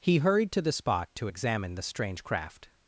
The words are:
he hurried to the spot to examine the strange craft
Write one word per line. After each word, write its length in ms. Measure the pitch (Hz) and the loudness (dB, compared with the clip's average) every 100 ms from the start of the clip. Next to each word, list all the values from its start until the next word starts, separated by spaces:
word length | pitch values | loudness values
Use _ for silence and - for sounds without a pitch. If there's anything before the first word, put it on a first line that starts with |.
he 160 | - 170 | 4 4
hurried 340 | 170 208 220 | 4 2 2
to 100 | 202 | 0
the 80 | 156 | 0
spot 380 | - - 92 87 | -2 0 0 -2
to 140 | - | -6
examine 500 | 107 90 120 110 92 | -8 -2 -2 0 -2
the 80 | 90 | -6
strange 400 | - - 104 90 | -8 -4 -4 -6
craft 460 | - 92 76 - - _ | -4 -6 -6 -16 -20 _